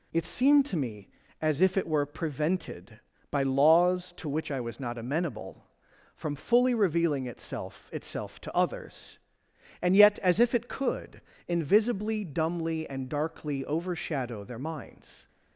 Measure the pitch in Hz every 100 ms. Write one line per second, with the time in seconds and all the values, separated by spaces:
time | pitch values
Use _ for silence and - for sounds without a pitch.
0 | _ 165 - - 262 285 277 165 127 107
1 | 101 _ _ _ 156 143 185 190 160 151
2 | 143 - 160 135 151 185 - 90 90 107
3 | _ _ _ 143 135 131 151 165 180 185
4 | - - 151 151 - 139 117 110 127 120
5 | 120 147 175 107 95 - _ _ _ _
6 | _ _ 156 143 - 240 254 233 190 165
7 | 165 139 127 - - 120 95 - - 156
8 | - 135 104 - - - 170 107 - -
9 | - - _ _ _ _ - - 180 196
10 | 202 202 185 170 240 254 - - 269 110
11 | - - _ _ - 175 143 202 214 202
12 | 214 220 180 143 160 175 165 160 156 135
13 | 131 147 156 - 151 139 131 160 180 170
14 | - 143 120 107 98 117 151 156 95 -
15 | - - - _ _